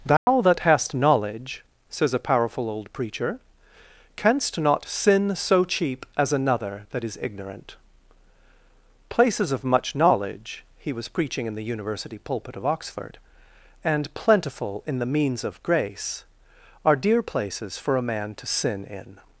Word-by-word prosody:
'Thou 245 Hz, -, +5 dB
that 180 Hz, -5 st, +5 dB
hast 155 Hz, -7 st, +4 dB
knowledge,' 130 Hz, -3 st, +1 dB, 0.3 s
says -, -, 0 dB
a -, -, +2 dB
powerful 120 Hz, -2 st, 0 dB
old 105 Hz, -1 st, -8 dB
preacher, 125 Hz, -, -4 dB, 0.8 s
'canst 235 Hz, -2 st, +2 dB
not 145 Hz, -2 st, +3 dB
sin 200 Hz, -1 st, +3 dB
so 185 Hz, 0 st, +4 dB
cheap 165 Hz, -8 st, -2 dB
as 145 Hz, 0 st, +2 dB
another 115 Hz, -7 st, -1 dB
that 125 Hz, -, -4 dB
is 110 Hz, -3 st, -6 dB
ignorant. 100 Hz, -1 st, -9 dB, 1.3 s
Places 220 Hz, -, +3 dB
of 135 Hz, 0 st, -2 dB
much 130 Hz, +1 st, +1 dB
knowledge' 110 Hz, -, +1 dB
he 145 Hz, -, -5 dB
was 115 Hz, -2 st, -7 dB
preaching 140 Hz, -6 st, -3 dB
in 110 Hz, -2 st, -5 dB
the 110 Hz, -, -7 dB
university 110 Hz, -3 st, -6 dB
pulpit -, -, -7 dB
of -, -, -10 dB
Oxford -, -, -4 dB, 0.6 s
'and 150 Hz, -2 st, 0 dB
plentiful 140 Hz, -, +1 dB
in 135 Hz, -4 st, -2 dB
the 120 Hz, -, -1 dB
means 135 Hz, -2 st, 0 dB
of -, -, -7 dB
grace 155 Hz, -, -1 dB, 0.6 s
are 155 Hz, -1 st, +6 dB
dear 215 Hz, -, +3 dB
places 100 Hz, -, -5 dB
for 135 Hz, -, 0 dB
a 130 Hz, -, 0 dB
man 105 Hz, -3 st, -4 dB
to -, -, -13 dB
sin 100 Hz, -1 st, -1 dB
in. -, -, -14 dB
130 Hz, 150 wpm, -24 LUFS, 110-160 Hz, 1.3 s, are